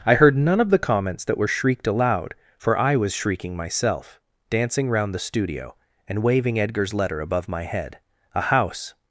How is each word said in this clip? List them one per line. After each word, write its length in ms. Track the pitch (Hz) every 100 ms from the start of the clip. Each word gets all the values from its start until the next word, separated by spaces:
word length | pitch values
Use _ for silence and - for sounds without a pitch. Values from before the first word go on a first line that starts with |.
I 100 | -
heard 200 | 123 151
none 240 | 135 151 196
of 100 | 220
the 80 | 190
comments 440 | - 107 98 87
that 120 | - -
were 100 | 104
shrieked 380 | - 131 127 113
aloud, 460 | 107 123 98 - - _ _
for 200 | - 110
I 180 | 135
was 180 | 139 101
shrieking 420 | - 110 92 90
myself, 640 | 87 85 - 117 82 - - _ _ _
dancing 400 | 113 120 - 135
round 240 | 110 104
the 60 | 95
studio 560 | - 117 92 69 62 - _ _ -
and 160 | 104
waving 360 | 117 127 123 113
Edgar's 340 | 107 107 95
letter 280 | 101 95 78
above 260 | 78 90 87
my 160 | 85
head 360 | 85 98 76 - _ _ _
A 80 | -
house! 520 | - 135 110 - - _ _